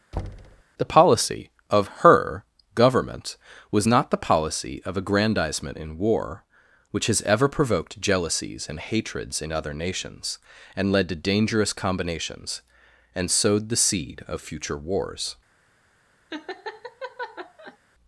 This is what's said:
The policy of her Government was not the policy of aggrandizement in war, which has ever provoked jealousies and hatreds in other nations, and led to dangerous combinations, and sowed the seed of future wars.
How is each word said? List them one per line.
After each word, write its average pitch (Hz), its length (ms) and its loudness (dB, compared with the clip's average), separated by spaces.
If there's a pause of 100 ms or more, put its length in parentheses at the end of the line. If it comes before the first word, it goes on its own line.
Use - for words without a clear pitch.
(800)
The 143 60 -2
policy 127 640 4 (200)
of 101 180 4 (120)
her - 440 6 (300)
Government 110 600 2 (340)
was 107 160 2
not 120 240 4
the 202 80 0
policy 80 680 0
of 92 140 -6
aggrandizement 95 800 0
in 78 220 -10
war, 95 480 -2 (460)
which - 160 -2
has 104 160 2
ever 113 260 4
provoked 110 500 0
jealousies 92 680 -2
and 78 100 -8
hatreds 67 600 -6
in 80 100 -6
other 76 220 -4
nations, 73 680 -8 (380)
and 98 160 2
led 95 160 2
to 90 80 -4
dangerous 104 560 2
combinations, 87 880 -6 (520)
and 90 160 -2
sowed 107 380 2
the 117 100 -2
seed - 480 -2
of - 160 -8
future - 360 -8
wars. 73 580 -4 (2750)